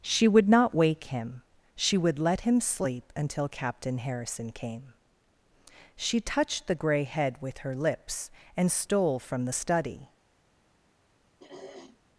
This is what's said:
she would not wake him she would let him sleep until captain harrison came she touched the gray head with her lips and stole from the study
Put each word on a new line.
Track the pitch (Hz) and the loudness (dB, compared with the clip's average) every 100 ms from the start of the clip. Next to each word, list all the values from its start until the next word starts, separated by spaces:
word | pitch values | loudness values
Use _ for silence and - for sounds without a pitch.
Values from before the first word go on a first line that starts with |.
she | - - 226 | -4 4 8
would | 214 202 | 8 8
not | 226 247 | 6 6
wake | 151 160 156 | 4 4 2
him | - 127 113 127 _ _ _ | -6 -8 -8 -12 _ _ _
she | - - | -4 0
would | 196 170 143 | 2 2 2
let | 160 190 | 0 2
him | 240 247 | 2 2
sleep | - - 190 123 - - | 2 -2 -4 -4 -10 -6
until | 147 - 143 | -4 -2 -4
captain | - 127 - 127 127 | -2 -6 -4 -6 -4
harrison | 123 123 120 - 117 | -4 -6 -6 -8 -10
came | - 120 113 135 _ _ _ _ _ _ _ - - - | -8 -10 -10 -14 _ _ _ _ _ _ _ -20 -20 -20
she | - - 226 | -8 -2 -2
touched | - - 302 - - | -2 -2 -2 -4 -4
the | 170 | -2
gray | 160 147 | 0 0
head | 135 147 139 123 | 0 -2 -2 -2
with | 135 - | -12 -8
her | 139 | -8
lips | 131 156 - - - - - - - | -2 -2 -2 -8 -10 -10 -16 -12 0
and | 180 | 0
stole | - - 202 175 127 | 0 0 2 2 0
from | - 127 127 | -4 -4 -2
the | |
study | - - 170 135 82 135 _ _ _ _ _ _ _ _ _ _ _ _ _ - 381 - - - _ _ | -4 -2 -2 -2 -10 -18 _ _ _ _ _ _ _ _ _ _ _ _ _ -20 -18 -16 -16 -20 _ _